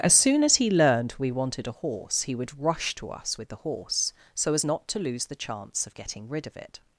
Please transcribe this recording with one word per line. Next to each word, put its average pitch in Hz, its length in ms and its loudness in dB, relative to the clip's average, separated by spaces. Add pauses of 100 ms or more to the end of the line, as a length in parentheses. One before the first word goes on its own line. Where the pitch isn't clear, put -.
As 180 120 6
soon 285 280 6
as 294 120 6
he 233 160 2
learned 131 480 4
we 135 120 0
wanted 127 360 -4
a 120 100 -8
horse 107 460 -4
he 135 100 -4
would 127 240 -6
rush 156 380 -2
to - 160 -10
us - 280 -6
with - 120 -12
the - 160 -12
horse, - 480 -4 (200)
so - 220 0
as 151 100 2
not 156 260 -2
to 220 100 -4
lose 123 260 -2
the - 100 -12
chance 107 520 -8
of - 100 -18
getting 110 320 -12
rid 147 200 -6
of - 100 -14
it. - 240 -18 (180)